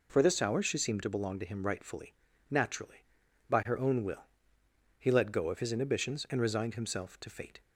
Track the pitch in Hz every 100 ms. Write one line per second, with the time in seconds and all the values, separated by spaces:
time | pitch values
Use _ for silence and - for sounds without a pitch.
0 | _ 139 127 - 104 117 208 156 - 107
1 | 107 101 98 95 95 98 98 98 - -
2 | - _ _ _ _ 139 117 - - -
3 | _ _ _ _ _ 117 110 120 135 127
4 | 98 - - _ _ _ _ _ _ _
5 | 127 123 107 107 82 90 120 113 139 113
6 | - 82 - 127 117 107 113 120 113 98
7 | 92 - - - 69 - _